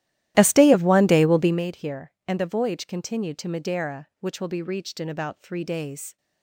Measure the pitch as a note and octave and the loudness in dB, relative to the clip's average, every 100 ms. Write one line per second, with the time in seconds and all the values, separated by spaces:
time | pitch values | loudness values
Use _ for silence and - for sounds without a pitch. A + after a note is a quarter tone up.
0 | _ _ _ - G3+ - D4 G#3+ E3+ F#3+ | _ _ _ 4 6 6 8 6 6 4
1 | G3 E3 D#3 E3 E3+ E3+ F3 - D3+ C3+ | 6 4 6 4 2 -2 -6 -10 -12 -12
2 | D3 _ - F#3 F3 G#3+ A#3+ E3 - F3+ | -16 _ -8 -6 -4 -4 -4 -6 -10 -10
3 | - A3+ F#3 D3 F3 E3 D#3 F3+ D#3 C#3 | -8 -8 -6 -8 -8 -8 -6 -6 -8 -12
4 | D3 _ F#3 - F#3 F3 E3+ F#3+ - - | -18 _ -12 -8 -8 -8 -8 -10 -10 -10
5 | D#3+ D#3 D3+ - _ F3 E3+ E3 D3 C#3 | -8 -8 -10 -10 _ -10 -6 -8 -8 -12
6 | - _ _ _ | -18 _ _ _